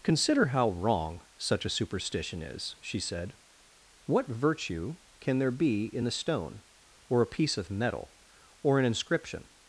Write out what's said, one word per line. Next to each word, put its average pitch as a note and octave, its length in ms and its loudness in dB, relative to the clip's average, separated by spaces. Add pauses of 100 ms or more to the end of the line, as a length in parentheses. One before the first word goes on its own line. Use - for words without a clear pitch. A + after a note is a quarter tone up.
'Consider G3+ 440 4
how B2 240 2
wrong E2+ 540 0 (120)
such - 260 0
a G#2+ 60 -2
superstition - 720 -4
is,' - 400 -10
she - 180 -6
said. F2+ 360 -6 (720)
'What A3 200 2
virtue A#2+ 680 -2 (240)
can C3 180 0
there C3 140 2
be B2 340 2
in A#2+ 200 -4
the A#2+ 60 0
stone, G#2+ 520 -4 (480)
or A#2+ 100 4
a A#2 60 6
piece - 320 0
of G2 120 -6
metal, G2+ 420 -2 (500)
or C#3 180 6
an C3 60 4
inscription? - 640 -2 (200)